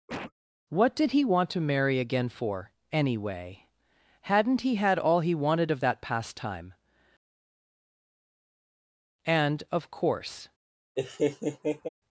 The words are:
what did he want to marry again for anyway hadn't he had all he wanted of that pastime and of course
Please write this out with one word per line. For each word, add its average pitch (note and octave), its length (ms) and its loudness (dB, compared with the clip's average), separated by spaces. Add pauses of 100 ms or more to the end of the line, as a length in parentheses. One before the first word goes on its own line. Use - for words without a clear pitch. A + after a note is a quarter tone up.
(720)
what A3 240 4
did D4+ 180 2
he C#4+ 120 4
want F3+ 260 2
to F#3 100 -2
marry C#3 380 2
again B2 300 0
for G2+ 440 -6 (200)
anyway G2+ 720 -2 (580)
hadn't G#3+ 380 2
he B3+ 140 0
had F#3+ 240 2
all E3 220 2
he E3+ 140 0
wanted D#3+ 360 0
of C3+ 100 0
that B2+ 240 0
pastime G2 720 -6 (2500)
and D3+ 460 0
of E3+ 200 -4
course - 580 -4 (1600)